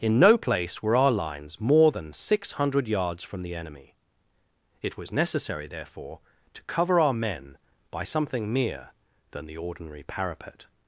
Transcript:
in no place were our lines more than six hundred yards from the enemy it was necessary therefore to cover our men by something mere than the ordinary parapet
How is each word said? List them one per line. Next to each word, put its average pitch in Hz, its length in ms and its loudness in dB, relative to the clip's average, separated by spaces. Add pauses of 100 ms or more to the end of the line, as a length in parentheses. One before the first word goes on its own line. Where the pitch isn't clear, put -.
in 110 180 4
no 202 160 10
place 95 460 -2
were 110 140 2
our 135 160 6
lines 78 500 -4
more 156 300 6
than 82 200 -8
six - 420 -2
hundred 139 340 0
yards 92 360 0
from 90 200 -8
the 87 100 -6
enemy 78 400 -10 (880)
it - 160 -4
was 87 140 -10
necessary 98 560 -2
therefore 80 540 -12 (340)
to - 80 -16
cover 175 360 2
our 147 140 4
men 80 460 -6 (320)
by 85 120 -6
something 117 520 -2
mere 95 400 -2 (400)
than 76 140 -8
the 78 100 -10
ordinary 82 480 -8
parapet - 640 -8 (200)